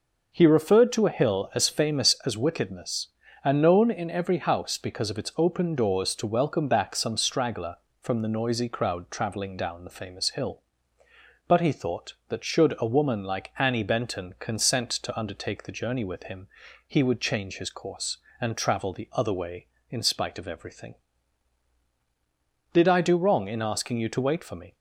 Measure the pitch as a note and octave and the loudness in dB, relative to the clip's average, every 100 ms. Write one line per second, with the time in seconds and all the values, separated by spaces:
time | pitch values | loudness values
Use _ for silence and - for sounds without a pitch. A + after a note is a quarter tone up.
0 | _ _ _ - E3 D#3 - G#3+ B3 A#3 | _ _ _ 6 8 8 6 6 6 4
1 | G#3 - C3 F#2+ G2 A#2+ - - D3+ D3 | 0 2 2 2 -2 -2 0 0 0 2
2 | - - C3+ G#2+ C#3+ - G2 F#2 - - | 2 0 -4 0 -2 0 -6 -6 -8 -8
3 | - _ - - C#3+ C#3+ D#3+ F#3 A#3 F3 | -8 _ -20 -4 0 6 8 8 6 0
4 | E3+ F3 F3 F3+ - A2 - - G#2+ - | -4 -4 0 0 0 -2 -2 -6 -6 -4
5 | G#2+ G#2+ - - E3 D#3+ F3 D3+ G#2+ F#2+ | -4 -4 -6 0 0 2 -2 0 2 2
6 | F#2 - A2 A2 D3 E3+ C#3+ A2+ F#2+ - | -2 -4 -2 0 0 0 2 2 2 -4
7 | A#2+ A2 - - A#2+ G#2 E2+ F2 _ _ | -4 -2 0 0 -2 -4 -8 -12 _ _
8 | - A#2 A2 A2 A#2 A#2 A#2+ - G#2+ F2 | -2 0 0 0 0 0 -2 0 -2 -2
9 | F2+ - G#2+ G2+ G2 F2+ F2+ E2+ F2+ - | -8 -4 -4 -4 -8 -4 -6 -6 -16 -12
10 | F#2 F#2 - - A2+ - _ _ _ _ | -14 -4 -4 -2 -6 -6 _ _ _ _
11 | _ - - _ _ F3 E3+ - F2 F2 | _ -20 -20 _ _ 4 4 0 -4 -6
12 | - - _ A2+ - - D#3 - A#2 C3 | -10 -20 _ -8 -2 4 4 4 0 2
13 | D3 G#2+ F#2+ F#2+ - - C3+ A#2+ G2 A#2 | 2 -2 -4 -6 -6 -2 0 0 0 0
14 | A#2+ - F2+ - - A2 - C3 A#2 - | -2 -8 -10 -10 -6 0 0 0 -2 -6
15 | - - G#2 G2 - G2+ - G2 A2 B2+ | -6 -6 -6 -6 -8 -8 -10 -8 -4 -4
16 | G2 F2 - F#2+ G2 - - - _ D#3 | -4 -8 -10 -14 -16 -20 -20 -20 _ 2
17 | B2+ A#2+ - A2+ F#2+ - F#2 - G2 G2+ | 2 0 -2 -4 -6 -10 -10 -10 -12 -8
18 | - - _ _ A#2 A2 - G2+ G2 F2+ | -8 -8 _ _ -6 -2 0 0 -2 -8
19 | - - A2 F#2 F2 F2+ _ _ _ A2+ | -6 -2 0 -2 -4 -10 _ _ _ -4
20 | - - F2 G#2 F2+ D#2+ - - - A#1 | -4 -2 -6 -6 -10 -12 -14 -16 -18 -18
21 | _ _ _ _ _ _ _ _ _ _ | _ _ _ _ _ _ _ _ _ _
22 | _ _ _ _ _ _ _ E3+ F3 F3+ | _ _ _ _ _ _ _ 4 4 4
23 | F3 F3 F#3+ D#3+ F#2+ A2+ A2 G2+ - A#2+ | 4 2 2 0 0 -4 -4 -4 -4 -4
24 | A2+ - C3 E3 - F2 F2+ _ | -2 0 0 -2 -6 -14 -14 _